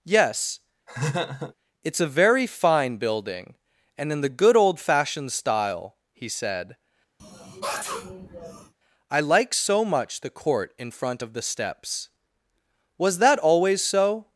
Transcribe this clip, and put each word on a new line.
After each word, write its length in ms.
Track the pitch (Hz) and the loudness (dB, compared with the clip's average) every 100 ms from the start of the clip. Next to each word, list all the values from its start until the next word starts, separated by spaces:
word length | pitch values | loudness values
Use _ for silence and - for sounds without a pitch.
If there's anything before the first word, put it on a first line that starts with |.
"Yes, 560 | 160 214 139 110 - - _ _ - 120 151 170 151 135 147 _ _ _ | 4 4 4 0 -8 -10 _ _ -16 -6 -4 -2 -6 -8 -12 _ _ _
it's 180 | 160 - | -8 -2
a 60 | 160 | 0
very 400 | 139 202 262 254 | 4 4 4 0
fine 520 | - 170 156 131 113 | 0 2 4 2 -2
building, 580 | 113 110 101 90 - - _ _ _ - | -2 -2 -4 -10 -14 -20 _ _ _ -8
and 140 | 147 | -6
in 100 | 147 | -2
the 80 | 139 | -2
good 260 | 127 208 233 | 4 6 6
old 240 | 196 170 | 4 2
fashioned 520 | - 147 147 156 135 | 2 2 2 -6 -8
style," 640 | - 139 110 104 87 101 _ _ | -6 -2 -2 -2 -4 -10 _ _
he 140 | _ 117 | _ -12
said. 480 | - 110 92 90 120 _ _ _ _ - - - 370 571 - - 480 185 - - - 165 - - _ _ _ _ | -8 -6 -6 -10 -18 _ _ _ _ -20 -20 -20 -8 -8 -6 -8 -10 -12 -18 -18 -18 -18 -18 -20 _ _ _ _
"I 100 | 143 | -2
like 340 | 147 180 247 | 4 2 2
so 340 | - - 208 220 | -4 0 0 0
much 340 | 147 107 - | -2 -2 -8
the 100 | 135 | -12
court 440 | - 156 120 90 _ | -6 -2 -2 -4 _
in 140 | 120 | -14
front 320 | - 127 123 | -6 -6 -6
of 120 | 117 | -8
the 80 | 113 | -8
steps. 680 | - - 101 - - - - _ _ _ _ _ _ _ _ _ | -8 -6 -8 -8 -10 -12 -12 _ _ _ _ _ _ _ _ _
Was 220 | 185 180 | -2 4
that 200 | 247 285 | 4 6
always 440 | 156 170 190 196 | 4 4 4 0
so?" 420 | - 196 196 220 214 | 0 0 0 -2 -10